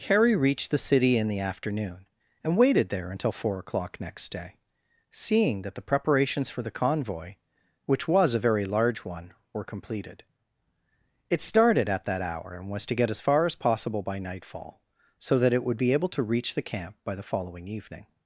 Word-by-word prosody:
Harry 220 +3 +5
reached 140 -6 +2
the 145 - +3
city 130 -3 +5
in 110 -2 +1
the 105 -2 -3
afternoon, 95 0 -6 0.4
and 160 +4 0
waited 255 +4 +5
there 90 -2 -5
until 95 - -1
four 100 -4 -4
o'clock - - -6
next - - -2
day; - - -10 0.5
seeing 215 - +1
that 100 +1 -10
the - - -13
preparations 140 -2 +2
for 125 - -7
the 115 -2 -8
convoy, 105 - -3 0.5
which 135 -1 0
was 170 -5 +4
a 115 - +1
very 110 -3 +1
large 110 +4 0
one, 90 0 -11 0.2
were - - -6
completed. 105 -3 -10 1.1
It - - +1
started 225 - +4
at 95 -2 -2
that 95 -2 -3
hour, 85 +1 -7
and 95 +2 -11
was 100 +1 +4
to 125 - 0
get 120 -1 +1
as 110 +1 +1
far 145 +5 +3
as 170 - +2
possible 115 -7 0
by 100 0 -6
nightfall; 95 -1 -12 0.4
so 135 - +4
that 125 -1 +4
it 125 0 +1
would 120 -2 -2
be 125 +2 +2
able 175 +6 +1
to 145 -5 -2
reach 120 +2 0
the - - -3
camp 100 -2 -8
by - - -4
the 100 +1 -12
following 90 -1 -6
evening. 105 -1 -12
115 Hz, 195 wpm, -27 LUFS, 95-135 Hz, 1.1 s, Harry